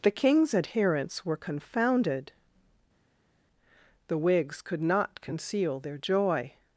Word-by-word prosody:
The 205 - +6
King's 285 +6 +4
adherents 185 - 0
were 160 -2 -2
confounded. 155 - -1 1.8
The 165 - 0
Whigs 170 -2 +1
could 170 -4 -6
not 185 +5 +1
conceal 160 -3 -3
their 145 +1 -9
joy. 170 -4 0
175 Hz, 105 wpm, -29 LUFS, 150-205 Hz, 1.8 s, The